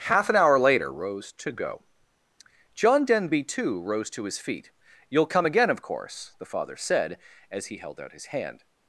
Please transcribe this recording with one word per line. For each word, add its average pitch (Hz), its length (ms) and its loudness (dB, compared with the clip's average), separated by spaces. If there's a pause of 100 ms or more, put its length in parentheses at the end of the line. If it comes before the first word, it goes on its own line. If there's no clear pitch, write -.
Half 196 240 2
an 220 60 2
hour 156 220 8
later 123 340 4
rose 98 420 -8
to - 180 -8
go. 92 320 -8 (880)
John 269 320 4
Denby, 180 380 2
too, 139 380 -4
rose 104 280 -2
to - 140 -10
his 98 160 -8
feet. - 320 -8 (380)
"You'll 151 180 2
come 180 180 0
again, 185 260 2
of 120 120 -2
course," - 580 -12
the - 60 -14
father 69 320 -8
said, 90 420 -2 (320)
as 98 140 -8
he 104 120 -12
held 76 220 -14
out 65 140 -14
his 76 120 -20
hand. 78 380 -8 (240)